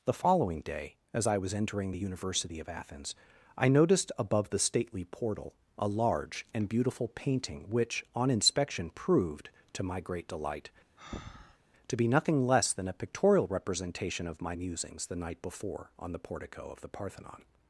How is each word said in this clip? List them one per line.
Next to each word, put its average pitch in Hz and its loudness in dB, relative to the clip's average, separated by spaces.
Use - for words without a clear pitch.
The 127 2
following 123 2
day, 76 -8
as 113 2
I 107 4
was 95 -2
entering 101 -2
the 92 -4
University 90 -4
of 78 -10
Athens, 73 -10
I 127 4
noticed 156 6
above 104 2
the 101 0
stately 107 0
portal 98 -6
a 104 0
large 98 0
and 107 -2
beautiful 120 0
painting 113 -4
which, 117 0
on 123 2
inspection, - 2
proved, 90 2
to - -6
my 92 -2
great 87 -6
delight, 76 -6
to 117 -2
be 117 4
nothing 143 4
less 123 4
than 92 -4
a 92 -4
pictorial 190 4
representation 90 -2
of 82 -6
my 87 -4
musings 87 -6
the 90 -6
night 85 -6
before - -8
on 87 -8
the 82 -6
portico - -10
of - -14
the - -12
Parthenon. - -10